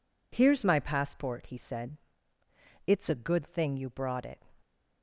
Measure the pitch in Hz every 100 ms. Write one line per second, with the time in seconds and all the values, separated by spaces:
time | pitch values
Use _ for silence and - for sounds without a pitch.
0 | _ _ _ - 269 285 196 151 - 143
1 | 143 - 135 120 - 123 - 117 123 147
2 | _ _ _ _ _ _ - - - 196
3 | - 131 113 170 - - 156 135 131 -
4 | 131 127 123 131 - - _ _ _ _